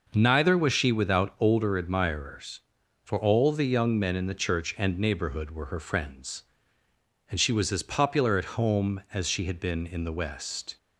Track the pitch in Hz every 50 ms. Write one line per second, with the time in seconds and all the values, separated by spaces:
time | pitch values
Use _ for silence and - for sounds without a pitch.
0 | _ _ - 107 110 123 131 143 156 180 185 180 160 139 - - - 127 117 110
1 | 104 92 98 90 98 - - _ 113 107 113 113 107 104 98 92 85 85 92 92
2 | 92 82 78 76 71 - - - - - - - _ _ _ _ _ _ _ _
3 | _ - 110 101 110 104 104 117 131 151 151 151 147 127 127 120 117 117 113 107
4 | 101 92 90 92 92 95 95 - - - 90 85 80 - - - 104 95 87 92
5 | 104 110 101 80 87 78 69 78 78 73 80 78 76 - 90 85 - - - 90
6 | 76 71 67 65 - - - - _ _ _ _ _ _ _ _ _ _ _ _
7 | _ _ _ _ _ _ - - - - 117 107 92 - 101 87 - - - -
8 | 143 139 - 151 131 113 101 92 85 - - - 117 110 104 101 98 101 98 95
9 | - _ - 101 90 - - - 92 85 92 85 - 90 85 82 85 85 90 85
10 | 82 82 80 85 85 73 71 - - - - - - - - _ _ _ _